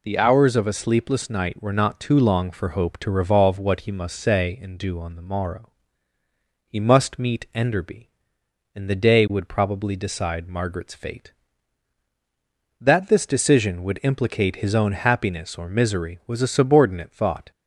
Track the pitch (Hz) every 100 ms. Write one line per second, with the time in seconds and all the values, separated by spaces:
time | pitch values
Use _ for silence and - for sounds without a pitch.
0 | 107 101 113 135 139 120 104 101 113 117
1 | - 135 - 104 87 - 104 101 104 -
2 | - 147 117 90 90 - 95 98 87 -
3 | - 95 90 104 95 92 98 95 - 98
4 | 87 - - 98 90 - 95 90 95 87
5 | 85 85 90 98 92 87 - _ _ _
6 | _ _ _ _ _ _ _ 104 110 131
7 | - - 123 117 - 113 123 104 82 107
8 | _ _ _ _ _ _ _ 104 98 98
9 | 113 113 104 101 87 - 101 101 104 98
10 | 98 - 87 85 87 90 90 87 - -
11 | - - - _ _ _ _ _ _ _
12 | _ _ _ _ _ _ _ _ 120 170
13 | 190 208 - 135 - 139 104 90 92 95
14 | 139 135 120 - 95 - 101 110 104 95
15 | 123 123 104 85 82 - 87 104 120 95
16 | 82 87 - 117 127 - 131 151 120 90
17 | 80 _ 104 - - _